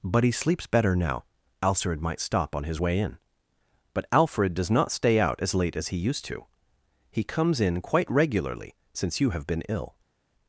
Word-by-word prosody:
"But 110 +5 +2
he 125 - +5
sleeps 165 +9 0
better 110 -6 +3
now. 80 -8 -1 0.4
Alfred 95 -4 +1
might 85 -1 -4
stop - - -1
on 70 - -3
his 80 +2 -5
way 90 +3 +1
in; 105 - -5 0.7
but - - -3
Alfred 115 - +4
does 95 +3 -2
not 120 - +3
stay 115 -3 +4
out 105 - +1
as 95 +1 0
late 90 -3 0
as - - -3
he 90 - -4
used 120 - -2
to. - - -8 0.6
He 110 - -2
comes 160 0 0
in 90 -4 +1
quite 160 - +1
regularly 100 - 0 0.2
since - - -3
you 135 -4 +3
have 75 -6 -6
been 85 -1 -2
ill." - - -5
95 Hz, 195 wpm, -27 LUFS, 85-120 Hz, 0.7 s, he